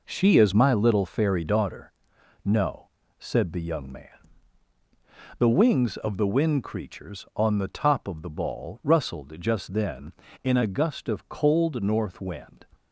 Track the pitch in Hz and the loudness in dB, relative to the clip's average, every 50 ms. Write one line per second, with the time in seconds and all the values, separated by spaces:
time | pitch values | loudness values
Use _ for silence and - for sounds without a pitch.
0 | _ - - - - 202 196 127 107 98 95 104 131 139 127 104 107 117 104 101 | _ -14 -4 2 4 6 8 6 6 6 6 4 4 4 4 4 2 4 4 2
1 | 95 - - - 107 101 95 87 85 78 104 110 104 95 - - - - _ _ | 0 -2 -2 -2 0 0 0 -2 0 0 0 0 0 -2 -6 -12 -18 -20 _ _
2 | _ _ _ _ _ _ _ _ _ 98 104 110 95 73 - - - _ _ _ | _ _ _ _ _ _ _ _ _ 0 2 2 0 -2 -4 -8 -20 _ _ _
3 | _ _ _ _ - - - 120 107 85 87 87 82 82 82 76 69 67 67 - | _ _ _ _ -14 0 0 0 0 0 -4 -6 -4 -4 -6 -6 -6 -10 -14 -14
4 | - - - _ _ _ - _ _ _ _ _ _ _ _ _ _ _ _ _ | -16 -20 -20 _ _ _ -20 _ _ _ _ _ _ _ _ _ _ _ _ _
5 | _ _ - - - - - - 120 117 117 151 226 254 202 131 123 110 - - | _ _ -20 -20 -20 -20 -2 2 2 4 4 4 4 4 4 2 0 0 -2 -4
6 | - 110 101 92 104 101 101 131 156 165 151 139 - - - 95 71 - - - | -6 -4 -2 0 0 0 2 0 0 2 0 -2 -4 -4 -8 -8 -10 -10 -14 -18
7 | 73 78 101 - - _ _ - 110 110 107 101 98 92 - - - 147 143 120 | -16 -14 -14 -16 -16 _ _ 0 0 2 2 0 -2 -4 -6 -2 0 0 0 0
8 | _ 104 87 78 78 87 76 90 85 71 58 58 65 80 101 - - 131 160 156 | _ -8 -8 -8 -8 -10 -6 -4 -4 -4 -4 -6 -10 -12 -12 -8 0 2 2 2
9 | - - - 78 69 69 78 85 85 113 113 101 - - 92 107 104 90 69 64 | 2 -4 -10 -10 -12 -12 -14 -6 -2 -2 -2 -2 -4 -4 -4 -2 -2 -2 -4 -8
10 | 71 - - - - - - - _ 131 127 127 117 101 95 120 156 160 - - | -14 -16 -18 -20 -20 -20 -20 -6 _ 0 0 2 0 0 -2 -2 -2 -2 -4 -8
11 | _ - 107 - _ _ - - - 147 151 170 170 165 147 117 98 101 107 113 | _ -4 -4 -4 _ _ -6 0 2 2 4 4 0 0 -2 -2 0 0 0 0
12 | 110 92 - - 98 92 85 69 - - - - - _ - _ _ _ | 0 -2 -6 -8 -8 -8 -8 -8 -12 -18 -20 -20 -20 _ -20 _ _ _